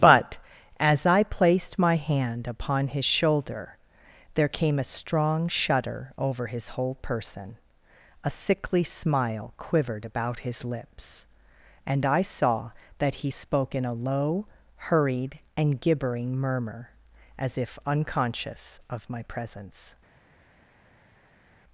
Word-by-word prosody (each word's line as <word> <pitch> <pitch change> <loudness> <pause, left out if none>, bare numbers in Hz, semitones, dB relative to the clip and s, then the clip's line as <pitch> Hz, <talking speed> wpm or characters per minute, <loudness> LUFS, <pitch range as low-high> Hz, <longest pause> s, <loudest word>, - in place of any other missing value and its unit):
But, - - +9 0.4
as 150 0 +5
I 180 +3 +7
placed 185 -4 +3
my 170 -3 +5
hand 135 -6 -2
upon 135 +3 -2
his 140 -1 -2
shoulder, 150 -2 +1 0.6
there 155 -2 +3
came 150 -1 0
a - - 0
strong 155 +4 0
shudder 130 -5 0
over 130 -3 -2
his 120 -1 -5
whole 130 +1 -3
person; 110 -2 -7 0.7
a - - 0
sickly 185 -2 +4
smile 130 -10 +1
quivered 125 -10 -1
about 115 +1 -4
his 125 -1 -5
lips; 120 -1 -5 0.6
and 135 0 0
I 145 +7 +4
saw 120 - +1 0.3
that 140 -2 -1
he 140 - -2
spoke 135 0 +2
in 130 -2 -1
a 120 - -3
low, 140 - -1 0.3
hurried, 140 -2 0 0.2
and 150 -5 +1
gibbering 130 -6 0
murmur, 125 -3 -4 0.4
as 130 -1 -2
if 125 -2 -5
unconscious 145 -4 -2
of 120 -1 -9
my 120 -2 -7
presence. 105 -6 -5
135 Hz, 120 wpm, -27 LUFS, 120-150 Hz, 0.7 s, But